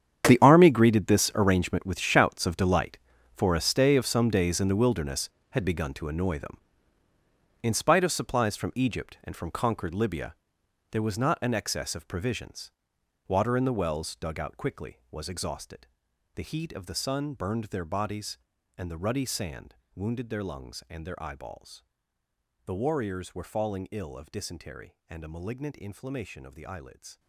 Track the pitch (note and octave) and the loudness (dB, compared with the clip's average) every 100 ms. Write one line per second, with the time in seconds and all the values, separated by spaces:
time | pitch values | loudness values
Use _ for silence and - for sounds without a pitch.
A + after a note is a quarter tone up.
0 | _ _ - B2+ C3 E3 F3+ A2+ A2+ A2 | _ _ 6 10 12 12 10 10 6 6
1 | F#2+ G#2 - - G2 F#2 F2 F2+ F#2+ F2 | 4 4 4 2 4 4 2 -2 -4 -4
2 | - D3+ G#2+ - F#2+ E2+ F#2+ F2 - - | 2 4 4 2 -4 0 2 2 0 -12
3 | _ _ _ - G2 E2 - - C3+ C#3 | _ _ _ 0 2 2 0 2 4 4
4 | - A#2+ A#2 G2+ F2 E2+ G2 G2 B2 F#2 | 2 2 2 2 2 2 0 4 2 2
5 | D2 C2+ - _ _ C3 F#2 E2 D2 - | -4 -6 -8 _ _ -4 -2 -2 -4 -6
6 | D#2 D#2 F#2 D2+ - - _ _ _ _ | -6 -2 -2 -4 -8 -16 _ _ _ _
7 | _ _ _ _ _ _ A#2 G#2+ - F3 | _ _ _ _ _ _ -4 0 4 4
8 | F3 - C3 B2 A2 - F#2+ - B2+ F2+ | 4 -2 -2 0 0 0 -4 0 -2 -2
9 | - - - F2 E2+ - A#2+ G#2 F2+ F2+ | -10 -16 -16 -10 -8 -2 -2 0 -4 -2
10 | A2+ D#2 A#1 - _ _ _ _ _ A2 | -2 -2 -10 -14 _ _ _ _ _ -2
11 | A2 G2+ C3+ E3 A#2+ A2 - D#2 - E2+ | -2 0 -2 0 0 -2 -2 -6 -6 -10
12 | - F2 A#2+ G#2 - - - _ _ _ | -8 -4 -4 -6 -10 -16 -20 _ _ _
13 | _ _ - F#2+ A2 B2 C3 A2+ E2+ D#2 | _ _ -2 0 2 2 0 0 -2 -2
14 | D#2+ - E2 E2 D2+ - C#3+ - C#2 - | -6 -8 -8 -6 -10 -6 -8 -8 -14 -14
15 | _ D2+ D#2 F2+ E2 C#2+ - - _ _ | _ -12 -10 -8 -8 -8 -12 -20 _ _
16 | _ _ _ - F2 D#3 E3 - F#2 - | _ _ _ -12 -8 -6 -6 -10 -8 -6
17 | - C#3 D3 C3+ F#2 A2+ G#2+ G2 E2 G2 | -4 -4 -4 -4 -4 -4 -4 -8 -4 -4
18 | G#2 G#2 G2+ - _ _ _ - F2+ E2 | -4 -6 -10 -14 _ _ _ -10 -8 -4
19 | G2+ C3 B2+ - F#2 B1 G1+ _ _ - | -2 -2 -4 -4 -6 -8 -16 _ _ -8
20 | G2+ A#2+ A#2 G#2+ G2 C#2 B1 - - E2 | -6 -6 -6 -6 -6 -8 -12 -16 -14 -12
21 | D#2+ - D#2+ C#2 A#1 - - - _ _ | -10 -10 -10 -12 -14 -16 -20 -20 _ _
22 | _ _ _ _ _ _ - F#2 C3 D#3+ | _ _ _ _ _ _ -8 -4 -2 -2
23 | G#2 F#2 F2+ F2+ E2+ G#2+ G#2+ F#2+ F#2+ G#2+ | -4 -6 -8 -12 -8 -4 -4 -4 -8 -8
24 | D#2 C2 D#2 G#2 - E2+ - B1+ G#1 _ | -10 -12 -10 -10 -10 -12 -14 -16 -18 _
25 | _ E2 D#2 E2 F#2 B2+ D3 - G2+ G#2 | _ -14 -12 -10 -10 -8 -10 -10 -16 -12
26 | C3 C3+ F#2+ - C2 C#2 D2 F#2 B1+ - | -10 -10 -10 -14 -16 -16 -14 -12 -14 -20
27 | - - | -20 -20